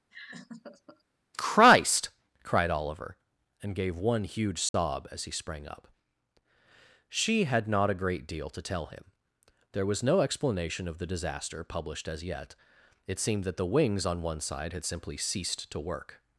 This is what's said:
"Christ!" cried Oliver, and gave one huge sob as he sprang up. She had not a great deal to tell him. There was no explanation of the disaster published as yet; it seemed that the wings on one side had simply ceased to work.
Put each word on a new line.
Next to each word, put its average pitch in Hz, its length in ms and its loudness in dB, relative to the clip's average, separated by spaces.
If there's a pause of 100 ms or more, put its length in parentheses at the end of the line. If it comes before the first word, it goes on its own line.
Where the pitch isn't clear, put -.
(1400)
"Christ!" - 720 8 (340)
cried 85 280 4
Oliver, 76 460 -4 (440)
and 101 140 -6
gave 92 220 -2
one 107 280 0
huge 101 360 -2
sob 80 500 -2
as - 140 -10
he - 60 -12
sprang 73 360 -8
up. - 200 -14 (1200)
She 220 360 2
had 117 220 2
not 104 220 4
a 101 60 2
great 90 320 -2
deal 78 220 -6
to - 120 -10
tell 85 260 -4
him. - 180 -16 (680)
There 98 120 0
was 101 180 0
no 160 180 4
explanation 92 680 0
of 80 120 -8
the 85 80 -4
disaster 82 560 -6
published 78 440 -8
as 78 160 -8
yet; 78 320 -10 (520)
it 95 120 -4
seemed 104 240 0
that 90 140 -4
the 95 80 0
wings 101 400 2
on 87 160 -2
one 80 200 -4
side 76 320 -6
had 80 120 -8
simply 76 320 -8
ceased - 540 -6
to - 80 -6
work. 76 420 -8 (180)